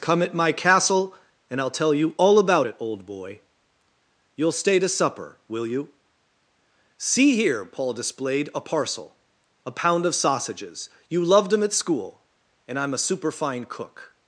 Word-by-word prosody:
"Come 170 +2 +1
at 180 0 -1
my 165 -2 +2
castle 190 +3 +3 0.3
and 130 +1 -4
I'll 130 -1 -3
tell 155 -1 +1
you 160 +3 0
all 200 +4 +7
about 190 -4 +4
it, - - -7
old 110 -4 -8
boy. 95 -2 -14 1.0
You'll 165 +1 0
stay 185 +4 +3
to 190 0 0
supper, 180 -5 -2
will 115 +1 -5
you? 135 +5 -6 1.1
See 270 +2 +4
here" 220 - 0
Paul 130 -2 -5
displayed 135 +4 -4
a - - -4
parcel - - -5 0.5
"a - - -7
pound 170 0 +1
of 175 - +1
sausages. - - -2 0.2
You 175 +1 -1
loved 200 +3 +5
'em 215 -1 +3
at 210 0 -1
school, 370 - -2 0.4
and 125 +3 -6
I'm 140 -1 -3
a - - -6
superfine 155 -8 -3
cook." - - -15
165 Hz, 165 wpm, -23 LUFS, 135-190 Hz, 1.1 s, all